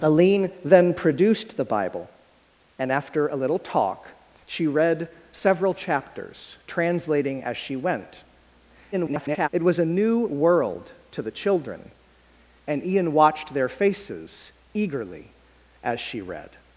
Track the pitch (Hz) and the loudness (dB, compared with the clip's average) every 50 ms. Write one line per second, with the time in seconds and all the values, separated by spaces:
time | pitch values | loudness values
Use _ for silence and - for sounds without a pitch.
0 | 160 156 151 160 175 190 196 196 190 180 - - - 143 185 180 180 180 165 - | 4 4 6 6 6 6 6 2 0 -2 -6 -8 4 6 8 8 8 6 2 2
1 | - 165 143 131 185 214 220 - - - - - 131 - 113 104 98 90 - 87 | 0 0 4 4 4 4 4 2 -2 -8 -6 -6 -4 -2 0 -2 -2 -2 -6 -8
2 | 87 - _ - _ _ _ _ _ _ _ _ _ _ _ - 131 127 131 143 | -12 -12 _ -20 _ _ _ _ _ _ _ _ _ _ _ -8 -4 -2 -2 -2
3 | 143 - - 151 147 147 147 135 131 127 160 190 - - - 156 110 95 95 - | -2 -2 -2 -2 -2 0 -2 -2 -2 -2 -2 -4 -4 -2 0 0 0 0 -2 -8
4 | - - - - _ _ _ - _ - - - 165 151 139 151 160 170 165 160 | -14 -20 -20 -20 _ _ _ -20 _ -12 -4 -2 -2 0 2 2 2 2 0 -2
5 | 170 - - - - - - - - 190 190 170 190 190 175 - - - 156 135 | -4 -12 -14 -20 -20 -20 -18 0 2 2 2 4 0 -2 -2 -4 -4 -2 -2 -2
6 | - - - 98 92 - - - - - - - _ - - 175 165 170 175 170 | -2 -6 -14 -14 -14 -12 -14 -16 -16 -16 -18 -18 _ -6 -4 -2 0 0 0 -2
7 | 170 151 151 143 135 135 135 131 - 127 113 - - - 135 131 135 180 160 110 | -2 0 0 0 0 -2 -4 -6 -6 -6 -6 -6 -8 -8 -8 -4 -2 -4 -4 -4
8 | 90 - - - - - _ _ _ _ _ _ _ _ - - - - 202 185 | -6 -14 -20 -20 -20 -20 _ _ _ _ _ _ _ _ -20 -20 -14 -6 -4 -2
9 | 170 151 139 147 - 143 151 196 170 147 - 175 165 180 165 170 170 160 170 185 | -2 -2 -4 -6 -4 -4 -2 0 -2 0 0 2 2 2 2 2 0 0 2 2
10 | 214 226 226 233 233 202 147 143 156 170 175 165 131 101 87 87 - - - - | 2 2 2 0 0 -2 0 2 4 4 4 4 2 0 -4 -8 -12 -16 -20 -20
11 | - _ - - 117 110 - - - 196 196 175 135 117 87 80 - - - _ | -20 _ -10 -8 -8 -8 -8 -4 0 0 0 0 -2 -6 -12 -12 -14 -20 -20 _
12 | _ _ _ _ _ _ _ _ _ _ _ _ _ - 151 139 - 180 190 196 | _ _ _ _ _ _ _ _ _ _ _ _ _ -4 -4 -2 -2 0 0 2
13 | 180 165 143 156 151 151 156 - - - 135 139 131 123 - - 202 202 190 - | 2 2 4 6 6 6 4 0 -8 -6 -2 -2 -2 -2 0 0 0 0 0 -2
14 | - - 98 82 80 - - - - - _ _ _ _ _ 208 214 180 139 131 | -8 -10 -12 -12 -12 -14 -14 -14 -16 -16 _ _ _ _ _ -2 -2 -2 -4 -6
15 | 107 90 87 76 - - _ _ _ _ _ _ _ _ _ _ - 123 117 113 | -8 -8 -12 -16 -18 -20 _ _ _ _ _ _ _ _ _ _ -4 -4 -4 -4
16 | - - - 113 95 90 87 76 - - - - _ _ _ | -6 -8 -8 -8 -8 -8 -10 -10 -12 -16 -20 -20 _ _ _